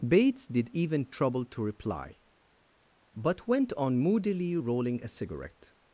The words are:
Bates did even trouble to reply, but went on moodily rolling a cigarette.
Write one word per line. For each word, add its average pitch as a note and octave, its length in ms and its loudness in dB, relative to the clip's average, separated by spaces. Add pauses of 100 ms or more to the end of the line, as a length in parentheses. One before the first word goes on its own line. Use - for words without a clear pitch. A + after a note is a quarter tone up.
Bates A#3 420 4
did A#2+ 260 0
even D#3 360 0
trouble B2+ 360 0
to - 160 -8
reply, G#2 560 -6 (960)
but D3+ 320 -2
went B3 260 2
on C3 260 2
moodily F3+ 580 0
rolling B2 460 -2
a A#2 60 -10
cigarette. - 680 -10 (200)